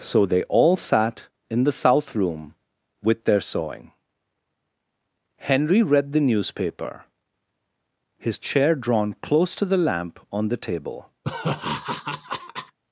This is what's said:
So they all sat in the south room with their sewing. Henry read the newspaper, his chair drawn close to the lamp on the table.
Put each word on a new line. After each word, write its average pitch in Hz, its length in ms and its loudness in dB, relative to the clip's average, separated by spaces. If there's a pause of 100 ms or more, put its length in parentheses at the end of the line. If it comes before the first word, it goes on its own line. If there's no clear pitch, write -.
So 104 240 2
they 90 240 0
all 151 280 4
sat 117 500 0 (200)
in 117 160 0
the 139 140 2
south 139 380 2
room 80 400 -2 (480)
with 110 220 0
their 104 140 4
sewing. 76 520 -4 (1500)
Henry 151 460 2
read 139 280 2
the 147 80 2
newspaper, 104 840 -2 (1120)
his - 220 -4
chair 143 340 2
drawn 113 480 0
close 165 340 2
to 208 100 -2
the 190 120 0
lamp 90 420 -2 (120)
on 107 160 -2
the 117 100 -2
table. 71 540 -8 (1800)